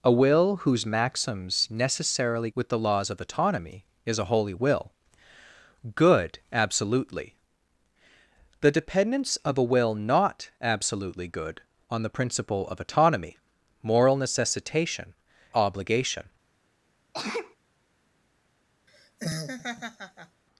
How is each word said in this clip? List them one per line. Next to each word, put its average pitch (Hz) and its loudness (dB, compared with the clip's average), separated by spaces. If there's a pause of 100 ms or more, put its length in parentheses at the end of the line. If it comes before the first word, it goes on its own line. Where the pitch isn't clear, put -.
A 127 6
will 151 4
whose 123 0
maxims 110 -2
necessarily 117 -2
with 123 -4
the 120 0
laws 104 0
of 95 -8
autonomy 92 -4 (220)
is 113 -2
a 101 -2
holy 107 2
will, 123 -2 (1040)
good 151 4 (120)
absolutely. 107 -2 (1300)
The 147 8
dependence 190 0
of 143 0
a 131 4
will 120 2
not 131 0 (100)
absolutely 98 -4
good 82 -8 (300)
on 113 -4
the 107 -4
principle 107 -4
of - -8
autonomy 139 2 (400)
(moral 120 4
necessitation) 131 -4 (420)
obligation. 101 0 (4000)